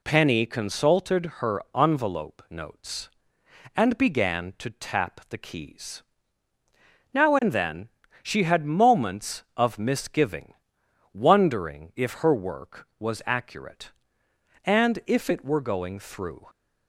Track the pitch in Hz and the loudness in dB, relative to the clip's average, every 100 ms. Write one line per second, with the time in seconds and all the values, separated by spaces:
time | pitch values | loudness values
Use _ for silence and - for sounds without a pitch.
0 | - 156 151 113 113 - 104 - 147 185 | 2 4 4 2 0 -4 -6 0 2 2
1 | - 180 170 - 117 101 - 127 151 147 | 2 -2 -2 -6 -4 -4 -4 2 2 2
2 | 110 85 76 - - 82 78 - - - | -2 -4 -8 -14 -16 -12 -12 -14 -14 -14
3 | - _ _ _ _ - - - 233 233 | -14 _ _ _ _ -20 -8 0 0 2
4 | 262 127 95 85 87 - 123 - - 101 | 0 2 0 -2 -8 -10 -14 -12 -4 -2
5 | 87 - _ 113 - 87 73 - - - | -4 -8 _ -14 -12 -12 -12 -16 -16 -16
6 | _ _ _ _ _ _ _ _ _ _ | _ _ _ _ _ _ _ _ _ _
7 | _ 262 302 277 233 113 85 80 110 _ | _ 2 4 4 2 0 -2 -6 -14 _
8 | _ _ - 214 165 175 147 165 240 214 | _ _ -4 0 2 2 2 4 6 6
9 | 104 98 - - _ - 120 104 110 135 | 0 -4 -10 -12 _ 0 0 0 -4 -4
10 | - - 131 78 - _ _ _ _ _ | -4 0 0 -2 -14 _ _ _ _ _
11 | _ 95 131 202 180 113 82 73 82 - | _ 0 4 6 4 0 -6 -10 -14 -6
12 | 123 - 160 127 90 71 67 - - _ | -6 0 0 0 -2 -10 -14 -20 -20 _
13 | 110 110 - 123 - - 67 - - _ | -6 -6 -4 -4 -6 -16 -16 -18 -20 _
14 | _ _ _ _ _ _ - 208 233 196 | _ _ _ _ _ _ 0 2 2 -2
15 | - 240 - 175 131 151 120 95 90 98 | -2 -2 0 -4 -2 -2 -2 -4 -4 -8
16 | - - 90 - - _ _ _ | -14 -10 -10 -10 -20 _ _ _